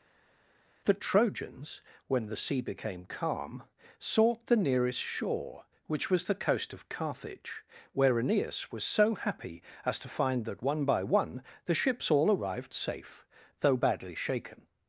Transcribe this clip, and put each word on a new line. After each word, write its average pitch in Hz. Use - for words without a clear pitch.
The 202
Trojans, -
when 120
the 104
sea -
became 101
calm, 113
sought -
the 240
nearest 127
shore, 76
which -
was 180
the 196
coast -
of -
Carthage, -
where 131
Aeneas 135
was 113
so 214
happy -
as 123
to -
find 131
that 104
one 143
by 110
one 127
the 170
ships -
all 160
arrived 107
safe, -
though 135
badly 98
shaken. -